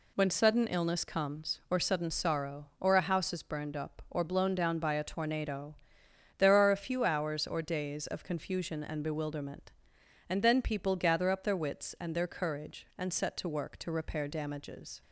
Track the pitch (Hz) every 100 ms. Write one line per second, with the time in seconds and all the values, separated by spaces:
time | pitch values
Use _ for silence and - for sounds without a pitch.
0 | _ - 196 - 220 226 233 175 170 170
1 | - 170 143 151 160 - _ 180 - 180
2 | 170 - 170 147 139 143 147 _ 190 190
3 | 160 190 180 170 - 151 147 147 139 -
4 | - 170 165 185 190 185 170 165 156 151
5 | 151 - 156 156 151 139 147 151 _ _
6 | _ _ _ - 190 202 202 196 - 254
7 | 208 151 151 151 - 165 160 160 147 147
8 | - 165 - 170 - 185 170 151 151 151
9 | 156 151 156 151 143 143 - - _ _
10 | _ - - 190 226 254 - 214 196 185
11 | 175 165 185 190 214 190 151 - - -
12 | 170 165 175 - 170 147 156 - - -
13 | 185 - - - 170 151 139 - - 160
14 | 156 160 143 156 147 147 - 143 156 -
15 | _